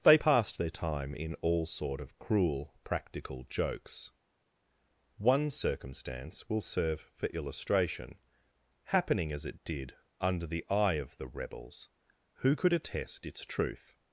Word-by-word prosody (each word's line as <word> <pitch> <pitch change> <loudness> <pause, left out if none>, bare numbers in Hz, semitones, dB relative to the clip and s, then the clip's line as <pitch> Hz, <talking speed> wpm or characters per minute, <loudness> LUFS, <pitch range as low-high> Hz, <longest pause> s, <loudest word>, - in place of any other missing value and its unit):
They 155 - +12
passed 145 -8 +5
their 85 -1 0
time 75 -4 -2
in 80 +2 -4
all 85 -1 +3
sort 70 -3 -3
of 70 - -11
cruel 75 -9 +1
practical 65 -1 -4
jokes. - - -2 1.1
One 135 +7 +5
circumstance 65 - -4
will 110 0 +1
serve 80 -4 0
for - - -2
illustration, - - 0 0.7
happening 75 -2 +3
as 75 +2 -5
it - - -8
did 70 -5 -5 0.2
under 90 -2 +1
the 85 +1 -3
eye 100 -3 +5
of 70 -4 -4
the 65 - -7
Rebels, 60 - -8 0.5
who 135 +2 +4
could 180 +2 +4
attest 170 - -2
its - - -7
truth. - - -3
80 Hz, 135 wpm, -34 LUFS, 70-105 Hz, 1.1 s, They